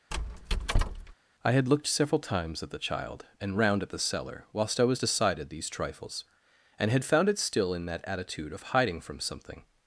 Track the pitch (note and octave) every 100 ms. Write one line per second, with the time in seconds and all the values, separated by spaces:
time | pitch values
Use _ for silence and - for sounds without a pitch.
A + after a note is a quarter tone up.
0 | _ - - - - - - - - -
1 | - - _ _ A#2+ B2+ B2+ D3 - -
2 | D3 D3+ - F#2+ D#2+ D#2+ D#2 - - C#2
3 | B1+ - - _ G2+ F#2+ A2 G2+ F#2 -
4 | - E2+ E2 - - G#2+ A2 - A#2+ B2+
5 | A2+ - G#2 D#2 C#2+ D2+ - - D2+ -
6 | - - - _ _ _ _ _ G#2+ C3
7 | - D#3 G3 G#3 - - F#2 F2+ E2+ E2+
8 | - F#2+ F#2 - D2+ F#2 - C3 B2 E2
9 | - D2 - D2 - E2+ - _